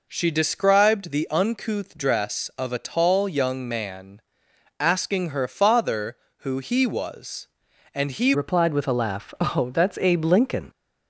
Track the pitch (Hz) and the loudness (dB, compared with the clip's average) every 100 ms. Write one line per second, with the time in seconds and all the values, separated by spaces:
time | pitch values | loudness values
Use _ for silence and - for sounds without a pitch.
0 | _ - 170 151 156 - 196 196 208 220 | _ -2 -2 0 -2 2 4 6 6 2
1 | 180 143 160 156 208 226 - 208 190 - | -2 -4 0 0 0 -2 -4 -4 -6 -4
2 | 139 113 104 - - - 131 120 - 165 | 0 0 -2 -6 -10 -8 -4 -4 -4 0
3 | 170 190 202 143 131 131 123 117 104 92 | 2 2 0 0 0 -2 -4 -4 -6 -10
4 | 98 101 _ _ _ _ _ _ 151 180 | -16 -20 _ _ _ _ _ _ 0 0
5 | - 190 175 139 127 - 202 240 151 110 | -2 -4 -2 -2 -4 2 4 4 2 -4
6 | 107 - _ _ 139 131 131 247 254 117 | -4 -10 _ _ -6 -6 -2 0 2 0
7 | 87 - 120 - - _ _ _ _ 143 | -4 -8 -14 -14 -16 _ _ _ _ -4
8 | 143 131 254 269 139 180 170 143 143 123 | -4 0 0 0 0 0 2 0 0 0
9 | 110 98 - - 165 - 123 139 190 - | -2 -4 -10 -4 -2 0 -2 0 0 2
10 | 185 175 160 185 254 101 71 _ _ _ | 0 2 4 4 4 -2 -6 _ _ _